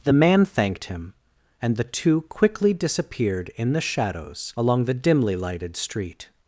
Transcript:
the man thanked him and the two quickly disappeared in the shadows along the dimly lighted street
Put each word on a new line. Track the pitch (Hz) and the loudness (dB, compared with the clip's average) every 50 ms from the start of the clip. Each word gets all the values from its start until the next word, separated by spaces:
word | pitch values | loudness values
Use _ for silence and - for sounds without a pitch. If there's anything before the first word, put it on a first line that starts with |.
| _ | _
the | 143 | 4
man | 139 143 160 175 185 196 196 | 6 6 6 6 6 4 4
thanked | - - - 104 98 92 - - | 2 2 -2 0 0 -2 -6 -8
him | - 95 85 85 92 - _ _ _ _ _ _ _ _ _ | -10 -10 -10 -10 -12 -16 _ _ _ _ _ _ _ _ _
and | - 117 117 | -2 -2 -2
the | 113 117 | -2 -4
two | - - - - 170 156 160 160 _ | -6 -6 -2 2 2 2 2 -2 _
quickly | - - 214 214 214 - 208 208 | 0 2 2 2 2 2 2 2
disappeared | 202 170 180 160 - - 165 - - - 120 101 95 92 90 - - | 2 2 -2 -2 -2 -4 -4 -6 -4 -2 -2 0 0 -2 -6 -8 -6
in | - 117 123 143 | -4 -2 0 0
the | 160 | -2
shadows | - - - 147 113 101 87 85 78 73 - - - - - | -2 -4 -2 -2 -2 -2 -4 -6 -10 -12 -12 -12 -14 -10 -4
along | 120 120 120 123 127 120 | 0 0 2 2 2 2
the | 120 127 | 0 -2
dimly | 127 131 170 160 143 120 104 95 | 0 2 2 4 4 2 0 0
lighted | 90 92 90 90 87 90 85 85 | -2 -4 -4 -6 -6 -8 -8 -8
street | - - - - 113 95 87 82 _ - _ _ _ _ | -8 -10 -6 -6 -6 -6 -6 -10 _ -20 _ _ _ _